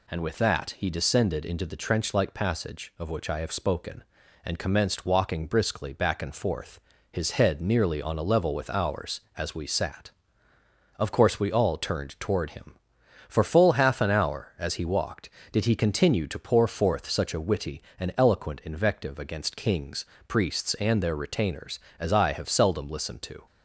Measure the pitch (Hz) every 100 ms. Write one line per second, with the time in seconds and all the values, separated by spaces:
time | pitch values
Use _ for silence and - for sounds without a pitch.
0 | _ 87 80 - 113 87 - - 98 85
1 | - 123 110 78 - 85 85 78 - 110
2 | - 104 98 - 98 90 85 78 - -
3 | 82 80 - 78 80 - - 85 - -
4 | _ _ _ _ - 85 98 101 98 -
5 | 90 92 92 82 78 110 101 - 71 67
6 | 87 78 71 - 101 69 - - _ _
7 | _ - 80 - 107 76 85 117 95 76
8 | 73 80 85 113 82 73 73 98 82 -
9 | - - _ - 78 82 73 - 85 -
10 | - _ _ _ _ _ _ _ _ -
11 | 110 - 107 - 101 110 107 80 - 80
12 | 69 - - 95 78 - - - _ _
13 | _ - - - 104 170 180 127 131 -
14 | 101 104 78 71 - - 85 - 85 95
15 | - - - - - 110 117 110 110 -
16 | 180 101 76 - - 117 113 - 98 69
17 | - - 95 82 87 98 - 71 - -
18 | 90 - 127 98 - 71 85 78 104 -
19 | 73 69 73 80 - - 120 87 69 -
20 | - - - 117 82 - - - 104 113
21 | 87 76 71 - 104 78 - - - -
22 | 85 104 87 71 73 - 104 82 71 76
23 | - - - - - _